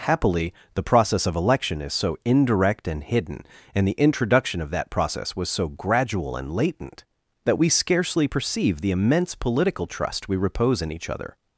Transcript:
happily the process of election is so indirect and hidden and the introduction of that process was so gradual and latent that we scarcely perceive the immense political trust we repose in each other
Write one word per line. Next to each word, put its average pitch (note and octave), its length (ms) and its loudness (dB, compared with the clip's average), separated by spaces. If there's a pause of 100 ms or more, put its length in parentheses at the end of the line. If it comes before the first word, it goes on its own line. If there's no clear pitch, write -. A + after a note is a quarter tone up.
happily F2 460 2 (220)
the F#2+ 80 -2
process A2 460 4
of E2+ 80 -2
election F2+ 440 0
is C#2+ 140 -6
so E2+ 320 -2
indirect A#2 640 2
and D2+ 160 -6
hidden F2+ 420 -4 (300)
and G2 120 4
the G2 120 4
introduction B2+ 600 2
of D2+ 120 -6
that E2 180 -4
process - 460 -4
was F#2 120 -4
so F2 200 -2
gradual F#2+ 680 -2
and C2+ 160 -8
latent G#2+ 520 -6 (420)
that G#3 140 2
we E3+ 100 4
scarcely E3+ 580 0
perceive C3+ 540 -2
the G2 120 0
immense B2 440 2
political B2 520 -2
trust - 420 -6
we G2 80 0
repose G2 440 0
in D#2+ 80 -4
each D#2+ 200 -8
other - 260 -8 (220)